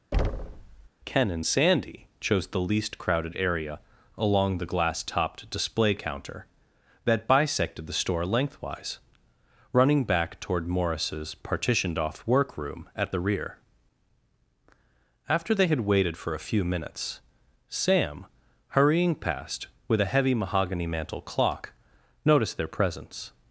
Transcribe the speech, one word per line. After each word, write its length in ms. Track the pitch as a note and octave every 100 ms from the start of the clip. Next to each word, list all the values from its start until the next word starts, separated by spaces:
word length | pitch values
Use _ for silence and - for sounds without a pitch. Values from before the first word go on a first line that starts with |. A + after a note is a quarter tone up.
| _ - - - - - - - - _
Ken 260 | - C3+ A2+
and 140 | E2+
Sandy 640 | D#2+ - E3 D#3+ - - - _
chose 280 | - G2 -
the 140 | F#2+
least 360 | F2+ G#2+ - -
crowded 380 | - E2+ E2
area 440 | E2 F#2 E2+ D2+ D2+ _ _ _ -
along 420 | G#2+ G2+ G2 F#2
the 60 |
glass 380 | E2+ F2+ E2 D#2+
topped 460 | - - D#2+ - -
display 460 | - - - A2
counter 500 | G#2 D2+ C#2+ - - - _ _ _ _ _
that 220 | - A2+ -
bisected 600 | C3+ D3+ - E2+ - D#2+
the 60 |
store 320 | D#2 - E2+
lengthwise, 760 | F2+ A2+ C#3+ - D2+ - - - _ _ _ _ _ _ _
running 320 | B2 C3 D3
back 340 | A#2 F2+ E2+ -
toward 280 | - F2+ E2+
Morris's 680 | F2+ F2 D#2+ - D#2 D#2
partitioned 640 | - - F#2+ - A#2 F#2 E2
off 280 | D#2 - -
workroom 600 | C3 C3+ - D2 D2+ E2
at 180 | - G2
the 80 | F2+
rear. 400 | F#2 F#2+ D2+ - _ _ _ _ _ _ _ _ _ _ _ _ _ _ _ _ -
After 240 | E3 -
they 140 | G3+
had 160 | F3+ C#3+
waited 360 | G2+ G2 F#2 D#2+
for 160 | -
a 60 | D#2
few 240 | - G#2+
minutes, 560 | F2 F2 D#2 - - - _ _ _ _ _
Sam, 560 | - - F#3 E2 D2+ - _ _ _ _
hurrying 440 | C#3 C#3+ E3 F3+
past 540 | E3 - C2+ - - - _ _
with 140 | A2
a 40 |
heavy 280 | F#2+ C3+ C3
mahogany 540 | A#2+ F#2+ G2 F#2+ F2+ E2+
mantel 340 | D#2+ D2+ D#2
clock, 520 | - - A2+ D2+ - _ _ _ _ _
noticed 320 | D3+ D3 G#2+ -
their 100 | -
presence. 680 | - F#2+ D#2+ - - - _ _